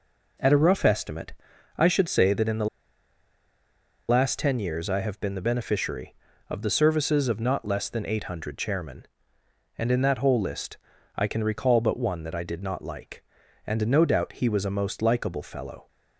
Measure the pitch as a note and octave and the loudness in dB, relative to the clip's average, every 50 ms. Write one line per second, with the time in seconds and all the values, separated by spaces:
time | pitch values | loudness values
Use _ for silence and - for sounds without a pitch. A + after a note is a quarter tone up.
0 | _ _ _ _ _ _ _ _ - C3+ C#3+ C#3+ D3+ E3+ F#3+ - - B2 G2+ - | _ _ _ _ _ _ _ _ 2 4 4 6 6 4 4 4 4 2 2 2
1 | - - D#2 D#2+ - - - - _ _ - - _ _ _ - E3 F3+ - - | -2 -8 -8 -8 -8 -10 -12 -16 _ _ -20 -20 _ _ _ 2 2 2 4 2
2 | F3+ - - - F#2+ F#2+ G2+ F#2 A2 A2 A2 A2 G#2+ G#2+ _ _ _ _ _ _ | 0 2 4 4 4 4 4 2 0 0 0 0 -2 -4 _ _ _ _ _ _
3 | _ _ _ _ _ _ _ _ _ _ _ _ _ _ _ _ _ _ _ _ | _ _ _ _ _ _ _ _ _ _ _ _ _ _ _ _ _ _ _ _
4 | _ - A#2+ B2 C3+ C3 - - - C#3+ C3 B2 G#2 F2 D#2 E2 E2+ G2+ F#2+ G2+ | _ 2 4 4 4 2 -2 -2 0 0 0 0 -2 -2 -2 -2 -2 -2 -2 0
5 | G2+ A2 G2 _ - G2 G2 G2 F2+ A#2 A#2+ B2 - - G#2+ G2 - - C#2+ B1+ | -2 -4 -4 _ -4 -4 -4 -2 -2 0 0 0 0 0 -2 -2 -2 -6 -6 -8
6 | - - _ _ _ _ _ _ _ _ - G#2 G#2 G#2 - - D3+ D#3 D#3 D#3 | -8 -12 _ _ _ _ _ _ _ _ -8 -4 -2 -2 2 4 4 4 4 2
7 | C#3+ - D#3 D3 C#3 B2+ G#2+ A2 A2+ B2 C3+ - - G#2+ G2 G2+ - - - F#2 | 0 2 0 2 2 0 -2 0 0 -2 -2 -2 -2 -2 -2 -2 -2 -4 -6 -6
8 | E2 - A2 G#2+ - - F2+ E2 E2 D#2 C#2 - - - G2 F#2 E2 D2 B1+ C2+ | -4 -2 -4 -4 -4 -6 -8 -6 -6 -8 -8 -6 -4 -4 -4 -4 -6 -8 -12 -14
9 | - _ _ _ _ _ _ _ _ _ _ _ _ _ _ - A2+ A#2+ B2+ B2+ | -18 _ _ _ _ _ _ _ _ _ _ _ _ _ _ -4 0 0 2 2
10 | C3+ C#3 C3+ A2+ B2+ C#3 B2+ A#2 G2 D#2+ C#2+ - - - - _ _ _ _ _ | 2 2 0 2 2 2 2 2 0 -2 -4 -6 -10 -12 -14 _ _ _ _ _
11 | _ _ _ - G2+ G#2+ - A#2 G#2+ G#2+ G#2 - - C3 B2 A#2 A#2 A2+ - - | _ _ _ -4 -2 -2 0 0 0 0 -2 0 2 4 4 4 4 2 0 2
12 | B2 G2+ F2+ E2 D#2+ E2 D#2+ E2+ F2 E2 E2+ E2+ G2 F#2+ F#2+ - - D#2+ D2+ C#2 | -2 -2 -2 -4 -6 -6 -6 -6 -4 -4 -6 -6 -4 -6 -6 -4 -6 -8 -8 -10
13 | - _ - - _ _ _ _ _ _ _ _ _ - A2 A2+ G#2+ A2+ C3 D3+ | -12 _ -20 -20 _ _ _ _ _ _ _ _ _ -4 -2 0 0 2 4 4
14 | E3 C#3+ A#2 F2 F2 - - - B2+ A#2 G#2 G2+ G2 G2 G2 G2+ G2+ F#2+ - - | 4 4 2 0 0 -2 -4 -2 0 2 2 2 0 0 -2 -2 -2 -2 -2 0
15 | A2 A2+ B2 A#2 - G2 D#2 D2 C#2+ - - C#2+ C2+ C2+ C2+ - - _ _ _ | 2 2 2 2 -2 -4 -6 -6 -8 -8 -10 -10 -10 -10 -12 -14 -18 _ _ _
16 | _ _ _ | _ _ _